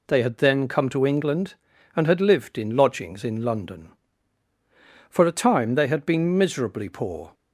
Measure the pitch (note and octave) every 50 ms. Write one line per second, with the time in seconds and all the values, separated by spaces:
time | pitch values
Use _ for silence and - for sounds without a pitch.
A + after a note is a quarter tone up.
0 | _ - D3+ C3 A#2 B2 A2+ - D3 C#3 C3+ C#3 C3+ B2 - D3 C#3 B2+ - C#3
1 | C3 C#3 C#3+ D3 D3+ D3 C#3+ E3+ G3 - - _ _ _ _ _ _ _ _ E3+
2 | D#3+ D#3 F#3 F3 G3 G#3 G3 C#3 - - - B2 A2 G#2+ A2+ C3+ C#3 B2+ - -
3 | G2 E2 F2 G#2 B2 A#2+ A2 A2 A2+ A#2+ A2+ A2 F#2 E2+ F#2+ E2 D#2+ E2 _ _
4 | _ _ _ _ _ _ _ _ _ _ _ _ _ _ _ _ _ - - -
5 | _ _ - - F3 E3+ E3+ - - B3 A#3 C#3+ A2+ A2 B2 C#3+ D3+ B2+ D3+ D3+
6 | - - E3 D#3+ E3 E3+ F3+ F#3+ G3 F3 - C#3+ B2 G#2 - A2+ G#2 F#2 - -
7 | B2 G2 E2+ D#2+ D#2+ - _ _ _ _